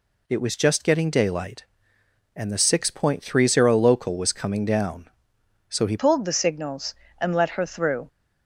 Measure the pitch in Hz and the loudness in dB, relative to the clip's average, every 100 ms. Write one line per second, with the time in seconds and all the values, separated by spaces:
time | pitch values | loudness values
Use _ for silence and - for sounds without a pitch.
0 | _ _ _ 123 117 - 147 147 - 160 | _ _ _ -4 -4 0 0 2 0 0
1 | 160 143 101 87 92 - _ _ _ _ | 2 2 2 -2 -8 -14 _ _ _ _
2 | _ _ _ - 104 101 - 170 - - | _ _ _ -10 -6 -2 0 0 -2 -2
3 | 151 139 - 135 123 - 120 113 120 123 | -2 -2 -2 2 4 4 4 6 6 4
4 | - 90 90 - 104 104 104 107 98 80 | 0 -4 -4 -4 -4 -2 0 0 -2 -6
5 | - _ _ _ _ _ _ - 101 107 | -18 _ _ _ _ _ _ -4 -2 2
6 | 277 320 180 - 175 151 147 139 - - | 2 2 -2 -2 -2 -2 -10 -10 -12 -14
7 | _ _ 180 170 170 - 175 - 165 127 | _ _ -2 0 0 -2 -8 -2 -2 -2
8 | 143 _ _ _ | -8 _ _ _